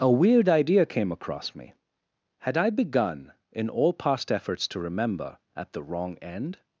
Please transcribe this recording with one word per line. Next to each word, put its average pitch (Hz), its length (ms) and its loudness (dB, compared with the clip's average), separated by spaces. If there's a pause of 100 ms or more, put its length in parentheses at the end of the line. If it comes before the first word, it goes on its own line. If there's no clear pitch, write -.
A 131 60 6
weird 185 400 6
idea 165 380 4
came 101 240 -2
across - 420 -8
me. 62 200 -18 (680)
Had 131 180 -2
I 196 140 2
begun, 117 640 -2 (180)
in 110 180 -4
all 147 240 2
past 139 380 -2
efforts 98 380 -2
to - 100 -8
remember, 87 580 -4 (180)
at 80 180 -12
the 78 100 -8
wrong 87 400 -6
end? 101 380 -8 (180)